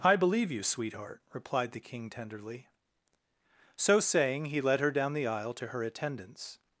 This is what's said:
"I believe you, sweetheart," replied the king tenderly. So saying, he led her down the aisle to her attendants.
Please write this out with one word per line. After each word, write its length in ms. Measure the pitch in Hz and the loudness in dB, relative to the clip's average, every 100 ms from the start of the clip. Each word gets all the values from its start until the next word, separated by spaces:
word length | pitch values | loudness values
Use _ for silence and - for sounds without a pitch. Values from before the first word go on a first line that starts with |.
"I 120 | 180 | 6
believe 340 | 196 180 220 214 | 6 4 4 0
you, 140 | 117 | -2
sweetheart," 580 | 95 - 110 101 - - _ | -4 -2 -4 -6 -12 -14 _
replied 420 | 131 - 135 120 | -14 -2 -2 0
the 60 | 113 | -6
king 300 | - 123 113 | -10 -12 -10
tenderly. 580 | - 110 107 104 120 - _ _ _ _ _ _ _ _ _ _ | -10 -10 -10 -12 -12 -16 _ _ _ _ _ _ _ _ _ _
So 240 | - - 208 | -2 4 6
saying, 460 | - 175 135 139 | 6 2 2 0
he 160 | 151 147 | -2 0
led 180 | 135 135 | 2 4
her 100 | 147 | 4
down 240 | 139 139 | 2 0
the 140 | 147 123 | 0 0
aisle 260 | 110 110 | -2 -4
to 120 | 120 117 | -6 -8
her 160 | 127 | -4
attendants. 760 | 113 - 151 127 92 - - - _ _ | -6 -4 -6 -6 -12 -14 -16 -16 _ _